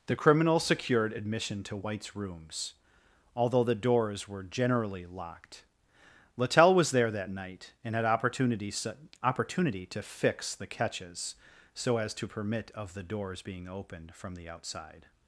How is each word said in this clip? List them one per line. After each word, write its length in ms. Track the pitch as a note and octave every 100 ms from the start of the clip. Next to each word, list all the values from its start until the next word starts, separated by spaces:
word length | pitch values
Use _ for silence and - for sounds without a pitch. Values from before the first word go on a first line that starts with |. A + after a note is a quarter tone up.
| -
The 80 |
criminal 440 | B2 D#3+ D3+ E3 E3
secured 540 | - E3 - A#2+ A2
admission 500 | A2+ G#2 A2+ - G2+
to 120 | G2
White's 400 | G2+ G#2+ G#2+ -
rooms, 580 | G2+ G2 E2+ D#2 - - - _ _ _ _ _
although 280 | A#2+ A#2+ B2
the 120 | A#2+
doors 520 | A2 A#2+ A#2+ G#2+ G2+ -
were 160 | G2
generally 640 | F#2 B2+ B2 B2 G#2+ F#2+
locked. 580 | F2 F2+ E2+ D#2+ - - _ _ _ _ - - _ -
Littell 360 | B2 D#3+ F3
was 160 | F#3+ D#3
there 220 | B2+ A#2
that 180 | G#2+ F#2
night 440 | F#2+ F#2 F#2 - _
and 100 | A#2
had 120 | A2+
opportunity 680 | A2+ A2+ B2 - B2+ A2 G2+ - A2+ - D#3 -
opportunity 640 | B2 B2+ - - E3 G2
to 160 | F#2 G#2
fix 540 | - - B2 - -
the 120 | - G2
catches 680 | - A2+ - F2+ E2+ - - - - _
so 220 | - B2+ A#2
as 180 | A2
to 120 | - G#2+
permit 440 | - G#2 A2+ -
of 220 | A2 G2+
the 80 | G2+
doors 380 | F2 G#2 F#2+ F#2
being 280 | - F#2 F2+
opened 460 | F#2+ F#2+ F2 E2
from 200 | - G2+
the 140 | F2+ E2
outside. 600 | E2 - - D#2 D#2+ - _